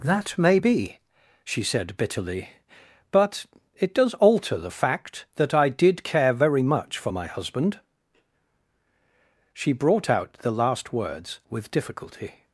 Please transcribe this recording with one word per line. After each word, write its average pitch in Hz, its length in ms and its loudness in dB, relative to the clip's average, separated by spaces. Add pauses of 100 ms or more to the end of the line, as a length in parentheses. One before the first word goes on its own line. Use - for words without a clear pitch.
'That 190 360 -2
may 180 200 6
be,' 190 440 0 (440)
she - 180 -6
said 95 360 -4
bitterly. 92 520 -6 (640)
'But 202 340 2 (300)
it 185 180 -4
does 254 220 2
alter 208 420 4
the 85 140 -8
fact - 540 -4 (100)
that 147 180 0
I 147 160 4
did 170 360 2
care 135 300 2
very 139 280 2
much 131 360 -2
for - 140 -4
my 90 180 -6
husband.' 131 520 -4 (1700)
She - 180 -2
brought 147 380 0
out 101 320 0
the 120 100 -2
last 117 400 -2
words 87 480 -8 (100)
with 113 220 -10
difficulty. - 640 -8 (200)